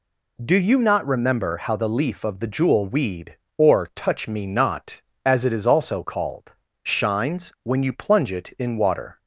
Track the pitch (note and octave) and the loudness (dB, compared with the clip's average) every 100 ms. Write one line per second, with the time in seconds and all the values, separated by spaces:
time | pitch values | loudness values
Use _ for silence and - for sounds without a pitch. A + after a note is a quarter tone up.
0 | _ _ _ - A#2 G3 F#3 C4 A3+ G3+ | _ _ _ -14 0 2 4 2 4 2
1 | C#3 B2+ B2 B2 F#2 E2+ - G#2+ A2 A#2 | 0 0 2 0 -2 -4 -4 -2 0 0
2 | D3+ - A2 F#2+ A2+ - E3+ A2+ G2+ C3 | -2 -2 -6 -4 -8 0 2 2 2 -2
3 | B2 F2 E2+ - _ - D3+ A2 F2 - | -2 -6 -12 -20 _ 4 6 6 2 -4
4 | - D3+ - G#2+ G2 G#2 B2+ E2 - - | -2 -2 -4 -6 -2 0 0 -2 -12 -20
5 | _ _ C3+ C3 B2 A2+ G#2 D3+ - G2 | _ _ 0 2 2 0 2 2 2 -6
6 | F2 F#2+ D#2 - - _ _ _ - - | -6 -6 -6 -8 -20 _ _ _ -6 -2
7 | A2 G2+ B2 F3 - _ A#2 C3 C3+ - | 0 0 -2 -4 -10 _ -2 0 0 -4
8 | - G#3 A#2 F#2 - - B2 A2+ G2+ E2+ | 2 2 2 -4 -8 -6 -6 0 0 0
9 | A1+ - | -8 -16